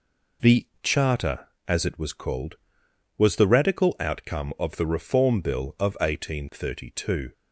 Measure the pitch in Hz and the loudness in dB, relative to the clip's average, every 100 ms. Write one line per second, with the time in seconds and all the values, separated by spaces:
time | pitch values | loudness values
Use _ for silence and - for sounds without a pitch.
0 | _ _ _ _ 120 120 - _ - 143 | _ _ _ _ 6 6 2 _ -2 0
1 | 135 123 80 65 - _ - 85 90 - | 2 0 -2 -4 -12 _ -2 0 0 -4
2 | 78 - 73 64 73 - _ _ _ _ | -8 -6 -6 -6 -8 -12 _ _ _ _
3 | _ - 107 - 98 120 151 190 185 - | _ 2 2 4 4 4 2 0 -2 0
4 | 82 76 - 80 73 - 85 - 80 82 | -6 -6 -6 -6 -6 -4 -6 -2 -2 -2
5 | - 127 131 113 80 65 67 - 101 - | 0 2 4 2 -2 -4 -6 -4 -4 0
6 | 80 78 - 76 71 - 71 64 60 - | -2 -2 -6 -8 -8 -8 -8 -8 -12 -8
7 | - 85 62 _ _ | -4 -4 -4 _ _